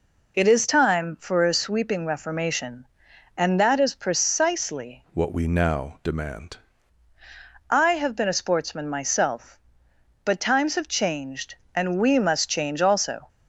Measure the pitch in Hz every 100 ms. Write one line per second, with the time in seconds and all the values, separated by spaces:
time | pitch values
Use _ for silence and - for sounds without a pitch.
0 | _ _ _ - 196 233 - 302 254 175
1 | 170 156 - 180 170 165 - 214 220 185
2 | 160 147 160 160 165 156 127 123 - _
3 | _ - _ - 180 185 214 269 269 -
4 | 190 170 - - 320 349 - 147 120 123
5 | _ - 82 90 82 87 85 76 69 -
6 | 82 78 76 55 82 - _ _ _ _
7 | _ _ - - - - _ 254 330 339
8 | 285 226 202 180 - 170 - 160 151 143
9 | 135 - 160 117 - - _ _ _ _
10 | _ _ - 190 - 262 302 359 311 -
11 | 190 151 135 135 - - _ - 180 180
12 | 240 277 185 156 - - 147 147 185 202
13 | - 113 - _